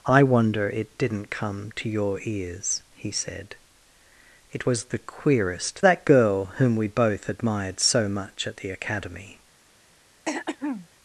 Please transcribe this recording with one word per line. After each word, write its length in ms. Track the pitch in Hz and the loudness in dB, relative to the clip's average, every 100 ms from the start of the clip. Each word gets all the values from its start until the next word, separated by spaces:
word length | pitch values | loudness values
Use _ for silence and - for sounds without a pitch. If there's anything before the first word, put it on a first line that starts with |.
| - | 6
"I 160 | 131 | 6
wonder 440 | 135 120 113 107 101 | 8 6 4 2 -2
it 300 | 113 107 - | -2 -6 -4
didn't 300 | 123 104 104 | -2 -2 -6
come 440 | - 107 101 107 | -6 -6 -6 -10
to 140 | - 113 | -8 -4
your 320 | 107 101 95 | -2 -2 -2
ears," 580 | 117 104 90 90 - - - | -6 -6 -6 -8 -6 -6 -10
he 160 | - 107 | -12 -8
said. 440 | - - 90 92 - _ _ _ _ _ _ - _ _ | -6 -8 -10 -14 -20 _ _ _ _ _ _ -20 _ _
"It 160 | 127 | -4
was 200 | - 120 | -2 -2
the 140 | - 117 | -4 -8
queerest 840 | - - 156 131 92 87 - - | -8 -4 2 2 2 -4 -8 2
that 240 | 190 175 | 2 4
girl 420 | - 135 110 98 95 - | 6 6 6 2 -2 0
whom 200 | 127 110 | 2 2
we 100 | 107 | 0
both 420 | 117 113 98 - | 2 2 0 -6
admired 520 | 104 117 104 95 90 | -4 -2 -2 -4 -2
so 260 | - 123 104 | 0 2 0
much 400 | 101 98 - - | -4 -8 -10 -10
at 100 | - | -8
the 120 | 98 | -10
Academy?" 680 | 92 - 107 90 90 98 - _ _ _ _ _ _ _ _ - 269 - - 285 220 170 _ | -8 -6 -6 -6 -14 -16 -20 _ _ _ _ _ _ _ _ -8 -6 -8 -8 -6 -8 -12 _